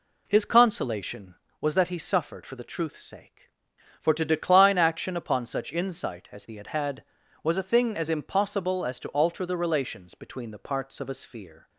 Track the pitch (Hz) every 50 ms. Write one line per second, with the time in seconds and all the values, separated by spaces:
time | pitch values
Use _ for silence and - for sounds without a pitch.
0 | _ _ _ _ _ _ - 214 - - - 233 240 226 - - 151 120 113 104
1 | 95 - - 110 98 92 90 _ _ _ _ _ - 151 143 185 180 170 185 160
2 | - - - 175 - - 107 92 - - 135 117 120 - - - 170 151 - -
3 | - - - 85 - _ _ _ _ _ _ _ _ _ _ _ _ _ - _
4 | - 160 151 165 160 139 160 156 - - 180 190 196 196 196 185 170 165 165 -
5 | - 185 175 175 - - 139 127 120 - - 127 113 - 147 170 185 196 170 -
6 | - 104 87 90 - - - 104 - - 110 104 104 - - 156 147 143 139 127
7 | _ _ _ _ _ _ _ _ _ 156 170 185 180 - 233 240 247 233 208 165
8 | 160 147 160 151 - - - 190 208 - - 202 165 185 185 185 165 127 127 -
9 | - 139 - 147 156 170 165 - 185 170 180 170 175 170 160 143 135 - - 104
10 | 90 90 - _ 127 - - 131 120 110 107 101 _ - 139 135 131 _ - -
11 | 139 120 131 - - - - 113 98 85 78 80 _ _ _